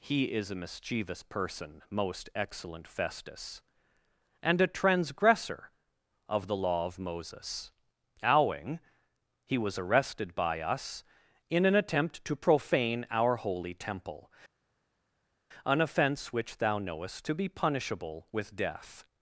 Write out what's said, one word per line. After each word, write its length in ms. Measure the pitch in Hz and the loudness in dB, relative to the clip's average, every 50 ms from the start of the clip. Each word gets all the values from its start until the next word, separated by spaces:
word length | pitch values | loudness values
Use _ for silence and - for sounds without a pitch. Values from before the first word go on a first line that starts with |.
| - | -2
He 280 | - 143 139 135 - | 0 2 2 2 2
is 180 | - 110 104 95 | 0 -2 -2 -2
a 60 | 101 | -6
mischievous 640 | 92 87 85 - - - - 120 113 101 92 87 - | -6 -6 -8 -10 -12 -6 -4 -2 -2 -2 -4 -6 -10
person, 640 | - _ - 107 92 90 - - 82 76 78 80 - _ | -10 _ -4 -2 -2 -2 -4 -10 -12 -12 -12 -18 -14 _
most 360 | 101 104 101 92 90 - - - | -2 -2 -2 -2 -4 -8 -12 -8
excellent 540 | _ 101 101 - - - - 90 82 82 78 | _ -4 -4 -4 -6 -12 -10 -10 -10 -10 -12
Festus, 760 | - - - 90 80 - - - - - - - - - - _ _ _ _ _ _ _ _ _ _ _ _ _ _ _ _ | -10 -4 -4 -4 -4 -4 -8 -14 -14 -14 -14 -14 -14 -16 -18 _ _ _ _ _ _ _ _ _ _ _ _ _ _ _ _
and 200 | - 160 175 175 | 2 2 4 4
a 80 | 190 180 | 4 2
transgressor 1040 | - - - 190 185 180 170 135 139 - 202 220 226 - - - - - - - _ _ _ _ _ _ _ _ _ _ _ - | 2 2 4 4 6 4 2 -2 -2 6 6 6 6 6 0 -8 -8 -10 -10 -20 _ _ _ _ _ _ _ _ _ _ _ -2
of 180 | 104 104 95 | -2 -2 0
the 80 | 95 104 | 0 -2
law 320 | 98 95 90 87 85 85 | 0 2 2 2 2 0
of 140 | 90 87 95 | -2 -4 -6
Moses; 720 | 95 90 85 85 82 - - - - - - - - - _ _ _ _ _ _ _ _ _ - | -6 -6 -6 -6 -8 -10 -14 -12 -10 -10 -10 -10 -10 -14 _ _ _ _ _ _ _ _ _ -2
owing 560 | - 120 135 151 143 107 80 71 76 110 160 170 _ _ _ _ _ _ _ _ _ _ _ _ _ | 2 6 6 6 6 4 0 -4 -4 -8 -8 -8 _ _ _ _ _ _ _ _ _ _ _ _ _
he 140 | _ 135 123 | _ 0 0
was 180 | 110 101 92 | 0 0 -2
arrested 600 | 98 90 90 110 131 135 - - - 107 87 87 | -2 0 4 4 4 4 2 -6 -8 -8 -6 -2
by 240 | - 87 85 82 80 | -2 0 0 -2 -2
us 420 | 80 85 123 135 - - - - - _ _ _ _ _ _ _ _ _ | -2 -4 -4 -4 -6 -12 -12 -14 -16 _ _ _ _ _ _ _ _ _
in 140 | 156 170 185 | 2 4 4
an 100 | 190 196 | 6 4
attempt 480 | 208 202 - - 143 151 165 - - | 4 2 2 0 0 0 0 -4 -10
to 140 | - - 147 | -4 -4 -4
profane 720 | - - 180 156 139 - - 175 143 120 113 117 120 120 - | 0 4 4 4 4 4 2 2 2 2 0 0 -2 -4 -2
our 240 | 117 113 117 123 123 | 2 4 4 4 4
holy 400 | 113 - 104 92 90 87 87 87 | 2 -2 -4 -2 -2 -4 -6 -8
temple, 560 | _ - 110 101 92 _ 85 76 69 64 _ _ - - - _ _ _ _ _ _ _ _ _ _ _ _ _ _ _ _ _ _ _ _ - - - | _ -6 -6 -6 -6 _ -10 -12 -12 -16 _ _ -20 -20 -20 _ _ _ _ _ _ _ _ _ _ _ _ _ _ _ _ _ _ _ _ -20 -6 0
an 140 | 127 139 151 | 2 2 2
offense 520 | 165 143 - - 151 135 143 - - - | 2 2 4 2 4 4 2 -2 -6 -4
which 260 | - 117 113 - - _ | -2 -2 -2 -2 -4 _
thou 200 | 117 107 107 104 | 0 0 2 0
knowest 460 | 98 92 82 78 87 92 - - - | -2 -4 -4 -6 -6 -8 -8 -8 -4
to 100 | - 156 | -4 -2
be 140 | 160 196 185 | -2 -4 -6
punishable 800 | _ - - 160 143 131 - - 110 82 87 80 78 80 - _ | _ 0 0 0 0 0 -2 -4 -6 -6 -6 -10 -10 -12 -14 _
with 240 | - 107 101 - 104 | -6 -6 -6 -6 -4
death. 480 | 95 98 85 78 - - - - - - _ _ _ | -2 -2 -2 -2 -6 -14 -16 -20 -20 -20 _ _ _